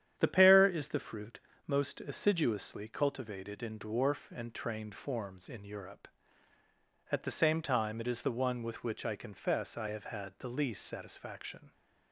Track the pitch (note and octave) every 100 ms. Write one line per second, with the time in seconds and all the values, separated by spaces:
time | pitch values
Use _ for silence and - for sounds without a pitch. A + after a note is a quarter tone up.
0 | _ _ D#3 - F#3 F#3+ F#3+ F3 - C#3+
1 | - G#2+ G#2+ - _ _ - C#3+ C#3+ -
2 | D3+ - G#3 F3 C#3 G#2 - G#2 G#2+ -
3 | C#3+ - A2 G2 G2 G2+ A2+ A2 G#2+ A2+
4 | C3+ C#3+ - D#3 A#2+ - B2 A2 G#2+ G2+
5 | - A#2+ G2+ F#2+ - A#2+ G2+ G#2 F#2 G#2
6 | - _ _ _ _ _ _ _ _ _
7 | _ C#3 - - D#3 D#3+ D#3 B2 G#2+ A2+
8 | A#2 A#2+ C3+ A#2+ B2+ B2 A#2 A2+ A#2+ G#2+
9 | A#2+ G#2 G#2+ G2+ - C3 G2+ - G#2+ G#2+
10 | - A2 G2 - B2 B2+ C#3 G2+ - G2+
11 | G2+ - A#2 G2+ - - C#3+ _ _ _
12 | _